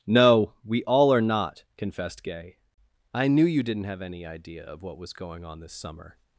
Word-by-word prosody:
"No, 115 -2 +5
'we 115 +2 -4
all' 135 +2 +4
are 120 - +3
not," 110 -2 -3
confessed - - -10
Gay. 85 +2 -13 0.6
"I 130 +3 -1
knew 145 +3 +4
you 160 -5 +1
didn't 110 -4 -6
have 95 -1 -10
any 90 -2 -13
idea 80 0 -16
of - - -17
what - - -14
was 90 -1 -14
going 85 -2 -15
on 80 0 -16
this 80 - -18
summer. - - -15
105 Hz, 195 wpm, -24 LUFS, 85-120 Hz, 0.6 s, No